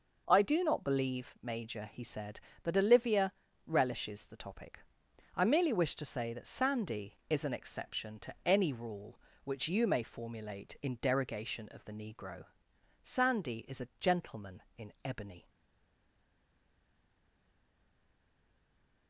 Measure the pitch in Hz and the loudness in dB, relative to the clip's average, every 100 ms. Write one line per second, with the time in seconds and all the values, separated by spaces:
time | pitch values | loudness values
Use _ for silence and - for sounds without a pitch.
0 | _ _ - 190 202 311 349 - - 139 | _ _ 4 6 6 2 4 2 2 2
1 | 135 127 127 - 120 117 113 110 104 - | 2 -2 -8 -10 -6 -4 -4 -8 -8 -4
2 | 117 110 104 - - - - 180 202 240 | -2 -2 -6 -10 -16 -6 0 2 8 8
3 | 240 208 190 _ _ _ - 156 127 117 | 8 2 2 _ _ _ 0 4 4 0
4 | - 104 - 113 101 - - - - _ | -6 -8 -10 -10 -12 -12 -14 -16 -20 _
5 | _ - _ - 190 311 339 196 160 - | _ -20 _ 0 4 4 4 2 2 0
6 | - 131 117 117 - - 269 269 165 107 | -4 -2 -4 -4 -4 0 0 0 -2 -4
7 | 101 - _ 147 147 127 - - - - | -6 -14 _ 0 0 -2 -2 -4 -4 -8
8 | 110 110 - - - 202 175 117 117 104 | -8 -10 -12 -4 2 4 4 -2 -6 -8
9 | 104 - - _ - 135 - 202 226 135 | -10 -16 -20 _ -6 -4 0 2 2 2
10 | 113 - 117 113 107 98 - - 139 120 | 0 -8 -8 -6 -8 -10 -10 -6 -4 -2
11 | 131 135 131 110 110 - 107 - - 107 | 0 0 0 -6 -6 -8 -10 -14 -12 -10
12 | 107 110 95 90 - _ _ _ _ _ | -10 -10 -12 -12 -16 _ _ _ _ _
13 | - - 254 240 143 117 - - 240 _ | 0 2 2 2 -2 -6 -6 -6 -6 _
14 | 190 175 - 110 98 92 - - 107 - | 2 2 0 -10 -10 -14 -18 -14 -14 -8
15 | 139 123 101 90 - _ _ _ _ _ | -6 -6 -8 -12 -20 _ _ _ _ _
16 | _ _ _ _ _ _ _ _ _ _ | _ _ _ _ _ _ _ _ _ _
17 | _ _ _ _ _ _ _ _ _ _ | _ _ _ _ _ _ _ _ _ _
18 | _ _ _ _ _ _ _ _ _ _ | _ _ _ _ _ _ _ _ _ _